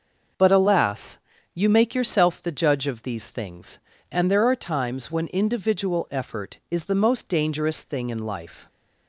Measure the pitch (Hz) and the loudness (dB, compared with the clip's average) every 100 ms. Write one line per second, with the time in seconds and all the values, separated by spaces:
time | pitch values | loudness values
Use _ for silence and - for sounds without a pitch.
0 | _ _ _ _ 190 190 190 185 110 104 | _ _ _ _ 4 6 4 4 2 -2
1 | - - _ _ _ - 208 220 226 254 | -12 -20 _ _ _ 0 4 4 2 0
2 | 240 - 175 - 170 143 160 143 139 117 | -2 2 2 2 -8 0 2 2 -2 -4
3 | 131 117 - - 98 87 - - _ _ | -6 -6 -6 -8 -8 -10 -18 -20 _ _
4 | _ 175 180 202 233 254 - 151 123 127 | _ -2 2 2 2 0 -2 -2 -2 -4
5 | - 160 165 185 214 226 214 196 196 175 | -4 -4 -2 -2 0 0 -2 -2 0 -2
6 | - 139 123 110 98 - _ 170 - 196 | -2 -6 -4 -8 -8 -14 _ -6 0 2
7 | 220 254 - 165 156 147 156 151 - 135 | 2 0 -2 0 0 0 -2 -4 -6 -6
8 | 123 113 110 95 85 - - _ _ _ | -4 -4 -4 -6 -10 -18 -20 _ _ _